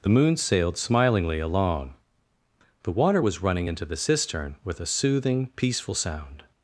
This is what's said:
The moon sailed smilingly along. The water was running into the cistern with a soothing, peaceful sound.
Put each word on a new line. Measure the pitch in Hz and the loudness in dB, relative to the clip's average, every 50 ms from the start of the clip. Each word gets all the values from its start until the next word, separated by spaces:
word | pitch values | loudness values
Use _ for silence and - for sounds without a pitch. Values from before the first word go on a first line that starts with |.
| - | 4
The | 98 | 6
moon | 107 127 147 160 165 | 6 6 6 4 2
sailed | 156 - - 104 92 85 87 82 - | 0 0 2 2 2 2 0 -2 -4
smilingly | - - 117 120 123 127 113 98 85 82 80 80 | -2 2 4 4 4 4 4 2 0 0 -2 -2
along. | 78 82 85 95 98 90 82 73 69 67 69 _ _ _ _ _ _ _ _ _ _ _ _ _ _ _ _ _ - | -4 -2 0 0 2 2 0 -2 -4 -10 -14 _ _ _ _ _ _ _ _ _ _ _ _ _ _ _ _ _ -8
The | - | -4
water | 85 101 143 190 202 185 | 0 0 2 2 2 2
was | 135 104 90 - | 2 0 0 0
running | 95 98 90 87 87 | 0 0 0 0 -2
into | 87 85 - 82 | -4 -4 -6 -6
the | 78 82 | -8 -6
cistern | 76 - - 156 147 - - - 80 73 71 71 - _ | -4 0 0 0 0 0 -4 -4 -6 -6 -6 -10 -10 _
with | 95 87 - | -8 -8 -6
a | 85 | -6
soothing, | - - - - 139 139 135 127 135 127 131 131 127 _ | -6 -4 0 0 2 0 0 0 0 0 0 -2 -4 _
peaceful | - - 127 120 - - - 92 | -2 -2 -2 -2 -4 -6 -6 -6
sound. | - - 90 78 76 71 69 69 71 - _ _ _ | -4 -4 -4 -6 -6 -10 -14 -16 -20 -20 _ _ _